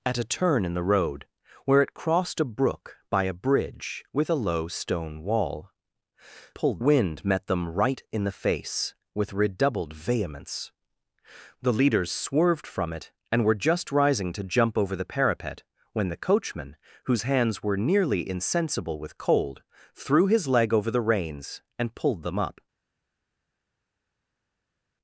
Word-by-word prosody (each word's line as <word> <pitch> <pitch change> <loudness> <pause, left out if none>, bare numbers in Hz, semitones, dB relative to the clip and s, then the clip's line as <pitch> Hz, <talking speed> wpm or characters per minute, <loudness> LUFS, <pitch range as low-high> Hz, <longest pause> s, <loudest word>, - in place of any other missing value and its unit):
At 125 -1 -1
a 120 - 0
turn 130 - +2
in 85 - -3
the 90 0 -2
road, 85 -8 +1 0.4
where 140 +1 +7
it - - -7
crossed 170 +2 0
a 155 - +3
brook 130 +2 -2
by 95 -1 +3
a 95 -1 -3
bridge 135 +10 -1
with 150 +4 0
a 155 -5 +2
low 85 -5 -1
stone 80 -2 -4
wall, 100 -2 -2 0.9
pulled - - -1
wind 115 - +2
met 95 -1 +1
them 90 -3 -1
right 115 +10 0
in 110 -2 -2
the 100 - -1
face - - -2 0.2
with 105 -1 -2
redoubled 100 - 0
vehemence; 85 -3 -4 0.9
the 125 -1 +2
leaders 110 -8 +3
swerved 160 +1 +1
from 85 -3 -4
it, 80 - -10 0.2
and 120 -1 +3
were 110 0 +4
just 165 - +1
rising 140 -11 +3
to 100 -3 -7
jump 115 -3 +3
over 100 -2 +1
the 95 0 -6
parapet, - - -1 0.3
when 100 -4 0
the 85 - -7
coachman, 80 - 0 0.3
whose 120 -4 +1
hands 120 -6 +1
were 105 - 0
nearly 175 - +2
insensible 95 - -1
with 75 - -11
cold, 70 -2 0 0.3
threw 160 +7 +4
his 210 -8 +3
leg 115 -3 +4
over 110 0 +2
the 120 -2 0
reins, 80 -10 -2 0.2
and 120 -1 -2
pulled 125 - -1
them - - -5
up. - - -3
105 Hz, 155 wpm, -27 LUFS, 90-135 Hz, 0.9 s, where